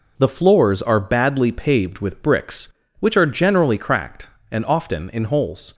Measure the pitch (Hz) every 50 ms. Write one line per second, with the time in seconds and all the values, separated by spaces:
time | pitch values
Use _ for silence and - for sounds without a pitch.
0 | _ _ _ - 135 127 - - 170 185 208 185 127 101 98 95 - 117 113 107
1 | 98 - 123 120 123 139 139 135 123 120 113 - - 147 143 117 92 90 98 -
2 | 104 95 - - - 151 131 76 - - - - - - _ _ _ _ _ _
3 | - 220 214 202 170 147 - - 170 196 202 185 165 135 110 101 - - 135 104
4 | 71 64 - - - - _ _ _ _ - 110 113 - 151 165 - - - 78
5 | 82 - - 117 113 98 143 147 127 82 82 - - - -